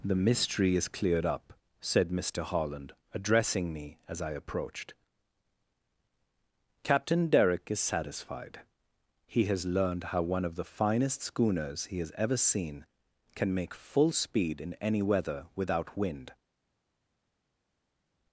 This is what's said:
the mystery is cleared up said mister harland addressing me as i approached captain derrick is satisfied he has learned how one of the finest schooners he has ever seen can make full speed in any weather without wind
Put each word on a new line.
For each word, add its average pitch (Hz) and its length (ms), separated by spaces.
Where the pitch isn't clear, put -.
the 101 120
mystery 95 600
is 90 120
cleared 85 400
up - 260
said 92 280
mister 90 320
harland 73 520
addressing 101 640
me 73 240
as 85 140
i 78 100
approached - 640
captain 165 460
derrick 104 420
is 107 80
satisfied - 800
he 110 200
has 95 200
learned 90 480
how 90 80
one 90 240
of 85 80
the 85 160
finest 117 540
schooners 80 640
he 90 140
has 82 180
ever 110 180
seen 80 500
can 98 180
make 90 200
full 156 380
speed 82 480
in 85 220
any 107 200
weather 87 440
without 87 400
wind 90 380